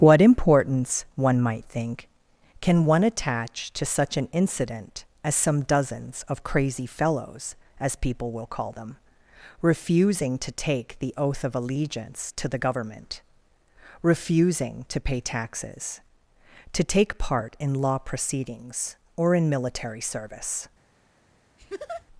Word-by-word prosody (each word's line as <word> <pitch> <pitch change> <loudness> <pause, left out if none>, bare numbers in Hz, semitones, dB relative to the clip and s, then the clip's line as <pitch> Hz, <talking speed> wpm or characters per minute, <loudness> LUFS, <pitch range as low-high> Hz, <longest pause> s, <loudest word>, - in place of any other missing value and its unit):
What 155 -1 +12
importance, 140 - +6
one 130 -2 +3
might 115 -2 0
think, 115 0 -7 0.5
can 170 -3 +4
one 160 +4 +6
attach 115 - -1
to 150 - -3
such 145 +1 +1
an 135 - -1
incident 130 - -2 0.2
as 150 -2 +1
some 150 -1 +4
dozens 130 -3 -1
of 140 - -5
crazy 135 -4 -1
fellows, 150 +3 -2 0.3
as - - -1
people 120 -2 -5
will 115 0 -8
call - - -6
them, 115 +3 -14 0.6
refusing 170 -4 +3
to 135 - -6
take 130 -2 -3
the 130 -3 -5
oath 140 -1 -1
of 135 -3 -2
allegiance 130 -1 -4
to - - -2
the 135 - -3
government, 125 -4 -4 0.8
refusing 165 -6 +2
to - - -4
pay 130 -3 -3
taxes, 115 -2 -6 0.7
to 180 - +2
take 200 +5 +3
part 120 -4 -3
in 140 -2 -1
law 135 0 +2
proceedings 125 -3 -4 0.2
or 170 +1 +4
in 165 -3 +3
military 125 -4 -3
service? 110 -2 -5
135 Hz, 125 wpm, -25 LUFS, 120-155 Hz, 0.8 s, What